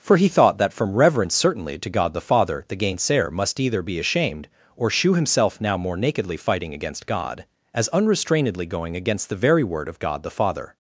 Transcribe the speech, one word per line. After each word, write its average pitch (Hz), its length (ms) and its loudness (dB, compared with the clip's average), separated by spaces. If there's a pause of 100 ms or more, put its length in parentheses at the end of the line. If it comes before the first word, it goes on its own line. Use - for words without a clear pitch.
For 202 160 6
He 190 100 6
thought 113 300 6
that 101 160 0
from 98 220 -4
reverence 120 400 4
certainly 92 420 0
to - 120 -8
God 87 240 0
the 80 80 -4
Father, 87 480 0
the 107 60 -6
gainsayer 98 560 -2
must 98 280 -4
either 113 240 -2
be 87 160 -4
ashamed, 80 480 -4 (280)
or 113 140 -2
shew 180 240 2
himself 135 480 0
now 104 160 0
more 90 180 -4
nakedly 98 420 -2
fighting 87 360 -2
against 78 320 -8
God, 78 400 -6 (260)
as 117 180 0
unrestrainedly 156 760 0
going 85 300 -6
against 95 340 -2
the - 60 -4
very 139 280 2
word 80 240 -4
of 85 120 -12
God 76 240 -4
the 85 80 -6
Father. 90 420 -2 (160)